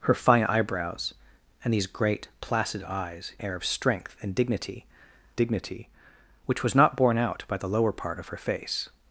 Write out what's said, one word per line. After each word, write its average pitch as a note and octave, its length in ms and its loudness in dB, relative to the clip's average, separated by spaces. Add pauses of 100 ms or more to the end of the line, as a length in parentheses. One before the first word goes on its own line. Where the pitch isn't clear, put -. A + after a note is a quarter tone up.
Her - 120 4
fine A#2 320 6
eyebrows F#2+ 680 -2 (500)
and A#2 100 2
these G2+ 140 2
great - 400 0 (140)
placid A2 420 -2
eyes E2+ 580 -8
air G2 140 -4
of F2 100 -8
strength - 560 -2
and G2 140 -4
dignity G#2+ 520 -2 (480)
dignity A#2 540 -4 (560)
which - 180 -2
was A#2+ 100 0
not C#3+ 220 6
borne A#2+ 220 4
out A2+ 300 -2
by G2 100 -2
the F#2+ 100 -6
lower A2 240 2
part E2+ 260 -6
of E2 100 -12
her - 80 -8
face. - 540 -6 (200)